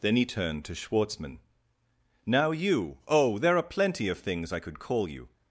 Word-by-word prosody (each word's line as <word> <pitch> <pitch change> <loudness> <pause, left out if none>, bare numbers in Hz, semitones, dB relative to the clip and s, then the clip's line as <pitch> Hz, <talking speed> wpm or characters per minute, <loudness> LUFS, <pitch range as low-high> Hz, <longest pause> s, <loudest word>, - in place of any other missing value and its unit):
Then 105 +2 +3
he 125 0 +5
turned 85 -11 -4
to 85 - -9
Schwartzmann: 105 - -3 0.8
"Now, 145 +4 +4
you! 170 +5 0
Oh, 140 -8 +5
there 170 +10 +5
are 170 +1 -1
plenty 190 - +1
of 90 - -2
things 85 -4 -5
I - - -2
could - - -13
call - - -1
you! 65 -3 -13
110 Hz, 185 wpm, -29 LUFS, -, 0.8 s, he